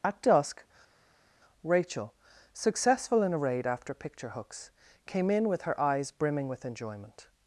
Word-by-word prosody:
At - - -2
dusk, - - +4 1.0
Rachel, 175 +2 0 0.4
successful 245 +1 +3
in 190 -3 +1
a 165 - 0
raid 125 -3 -1
after 125 0 -4
picture - - -11
hooks, - - -12 0.3
came 190 0 0
in 215 +2 +3
with 175 -3 -1
her 165 - -3
eyes 140 -1 +1
brimming 145 -3 -2
with 130 0 -8
enjoyment. 110 -3 -11
150 Hz, 145 wpm, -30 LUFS, 125-190 Hz, 1.0 s, dusk